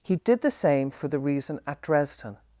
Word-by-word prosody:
He 185 - 0
did 230 - +2
the 290 - +3
same 140 - +2
for 145 +2 -7
the 145 +1 -1
reason 140 +1 -2
at 145 0 -7
Dresden. 145 -9 -1
145 Hz, 210 wpm, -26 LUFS, 140-160 Hz, -, the